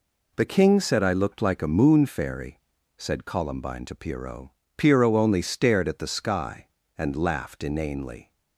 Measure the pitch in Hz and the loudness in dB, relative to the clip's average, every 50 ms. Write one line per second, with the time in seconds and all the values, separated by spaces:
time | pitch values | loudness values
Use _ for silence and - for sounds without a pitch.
0 | _ _ _ _ _ _ _ - 117 - - 196 190 196 202 202 190 - 135 107 | _ _ _ _ _ _ _ -4 -4 0 4 4 6 6 6 4 2 0 0 2
1 | 98 92 92 95 98 101 _ - 110 98 92 - 82 76 80 92 127 151 156 151 | 2 2 2 2 0 -2 _ -2 -2 -2 0 -2 -2 0 2 4 6 6 6 6
2 | 143 131 - - 78 67 65 65 64 65 - _ _ _ _ _ _ _ _ _ | 4 2 -2 -6 -6 -6 -6 -10 -12 -12 -16 _ _ _ _ _ _ _ _ _
3 | - - 78 65 - - - 95 82 71 67 67 62 65 64 62 64 - 67 _ | -6 -6 -6 -6 -6 -6 -6 -4 -4 -4 -6 -8 -8 -10 -10 -10 -12 -14 -16 _
4 | - 82 67 62 64 64 60 60 65 - _ _ _ _ _ - - 151 143 127 | -10 -10 -8 -8 -10 -12 -12 -14 -16 -20 _ _ _ _ _ 0 4 4 6 6
5 | 120 113 110 110 110 110 101 90 85 - - _ - 123 110 98 85 80 78 - | 4 4 4 2 2 2 2 0 -2 -4 -4 _ 2 2 2 2 0 -2 -4 -6
6 | - 71 - - - 117 101 87 69 58 53 - _ _ _ _ _ _ _ - | -8 -8 -8 -8 -6 -6 -6 -4 -6 -10 -12 -16 _ _ _ _ _ _ _ -6
7 | 80 73 67 73 85 87 80 67 60 - - _ 80 71 73 78 78 73 71 69 | -6 -6 -4 -2 -2 -2 -2 -4 -8 -12 -14 _ -8 -6 -4 -4 -6 -6 -6 -8
8 | 67 62 60 55 - _ _ _ _ _ _ | -10 -10 -14 -16 -20 _ _ _ _ _ _